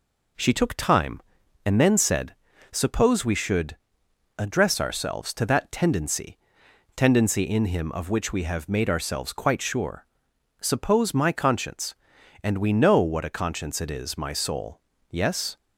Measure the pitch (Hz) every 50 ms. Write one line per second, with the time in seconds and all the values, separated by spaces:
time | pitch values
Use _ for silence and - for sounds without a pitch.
0 | _ _ _ _ _ _ _ - - 127 123 - 247 233 - - - - 165 104
1 | 73 65 58 - _ _ _ _ _ _ _ _ _ 104 98 110 147 190 214 202
2 | - - 87 69 65 - - _ _ _ _ _ - _ - - - 131 - -
3 | 233 247 247 202 - 120 104 - - - 104 87 82 73 - _ _ _ _ _
4 | _ _ _ _ _ _ _ - 104 101 - 269 - - - - - 64 - -
5 | - - - 53 - - - - 123 104 131 143 - _ - - 175 175 131 87
6 | 76 - - - - - - _ _ _ _ _ _ _ _ _ _ _ _ -
7 | 131 131 127 120 113 104 - 101 92 - 104 110 110 92 87 85 80 80 - -
8 | 87 92 107 113 - - - 95 85 80 87 82 78 - 101 104 110 101 87 82
9 | - - 87 69 64 - - - - 143 127 - - - - 127 95 65 50 -
10 | _ _ _ _ _ _ _ _ _ _ _ _ - - 139 120 - - 208 233
11 | 233 202 - 135 143 170 165 - - 135 123 - - - - - - - - _
12 | _ _ _ _ - - _ - - 104 101 95 101 107 104 107 135 196 214 143
13 | 92 80 80 80 80 78 - - 90 85 82 - - 73 - - 82 76 76 64
14 | 64 - - - 73 69 73 - - - 80 65 52 55 - _ _ _ _ _
15 | _ _ - 85 95 143 180 - - - - _ _ _ _